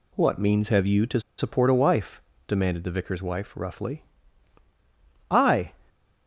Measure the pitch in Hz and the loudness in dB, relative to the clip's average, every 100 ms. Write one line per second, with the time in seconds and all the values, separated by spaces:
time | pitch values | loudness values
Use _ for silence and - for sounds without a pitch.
0 | _ - 170 - 101 104 104 104 98 101 | _ 0 0 2 2 2 2 2 4 2
1 | 110 120 - - 123 - 127 127 147 143 | 2 -2 -6 -8 -4 0 2 4 2 2
2 | 90 - _ _ - 98 92 87 90 90 | -4 -18 _ _ -4 -2 0 -2 -4 -6
3 | - 90 92 90 101 - 92 - 104 151 | -6 -6 -4 -6 -8 -10 -10 -8 -10 -10
4 | _ _ _ _ _ _ _ _ _ _ | _ _ _ _ _ _ _ _ _ _
5 | _ _ _ 202 269 120 87 - _ _ | _ _ _ 2 2 0 -2 -14 _ _
6 | _ _ | _ _